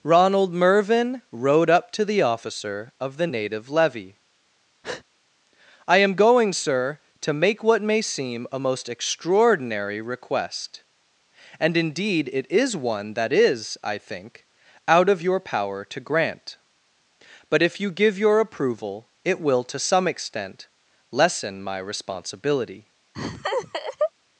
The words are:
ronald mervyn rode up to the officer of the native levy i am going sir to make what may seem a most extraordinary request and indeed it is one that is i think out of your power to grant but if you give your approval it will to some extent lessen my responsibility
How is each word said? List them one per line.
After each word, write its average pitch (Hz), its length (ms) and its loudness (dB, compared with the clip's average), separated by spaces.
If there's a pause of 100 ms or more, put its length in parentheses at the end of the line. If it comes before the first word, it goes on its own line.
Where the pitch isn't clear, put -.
ronald 185 480 4
mervyn 214 680 2 (100)
rode 143 380 2
up 175 220 2
to 214 120 -4
the 202 200 2
officer 113 760 -4
of 135 180 -8
the 170 100 -2
native 110 440 -4
levy 123 460 0 (1700)
i 175 100 6
am 196 160 4
going 220 380 4
sir 139 480 -4 (220)
to 160 100 -2
make 185 320 0
what 220 180 4
may 214 200 0
seem 123 500 -6
a 135 80 -6
most 131 300 -4
extraordinary 123 1120 0
request - 840 -6 (720)
and 165 200 0
indeed 165 560 -2
it 135 180 -2
is 233 240 0
one 107 380 -4
that 113 180 -2
is 160 500 2
i 104 160 -6
think 101 480 -14 (440)
out 180 180 6
of 190 140 2
your 185 180 0
power 101 460 -4
to - 160 -12
grant 139 560 -4 (920)
but 156 120 4
if 170 180 0
you 202 100 -4
give 196 280 2
your 214 240 4
approval 113 680 -6 (140)
it 180 160 -2
will 131 240 2
to 135 160 -10
some 185 260 2
extent - 640 -8 (440)
lessen 117 520 0
my 95 140 -8
responsibility 101 1120 -8 (1500)